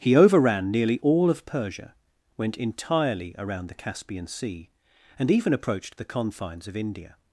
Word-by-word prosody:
He 125 Hz, 0 st, +5 dB
overran 130 Hz, -, +7 dB
nearly 115 Hz, +1 st, +2 dB
all 165 Hz, +4 st, +5 dB
of 160 Hz, -1 st, 0 dB
Persia, 115 Hz, -, -7 dB, 0.4 s
went 110 Hz, -1 st, -3 dB
entirely 115 Hz, -, -2 dB
around 100 Hz, -3 st, -7 dB
the -, -, -15 dB
Caspian 90 Hz, -2 st, -9 dB
Sea, 90 Hz, -8 st, -8 dB, 0.5 s
and 130 Hz, -, 0 dB
even 215 Hz, -3 st, +4 dB
approached 110 Hz, -8 st, -4 dB
the -, -, -10 dB
confines 100 Hz, -5 st, -6 dB
of 100 Hz, -, -10 dB
India. 100 Hz, -5 st, -8 dB
110 Hz, 155 wpm, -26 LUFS, 95-135 Hz, 0.5 s, overran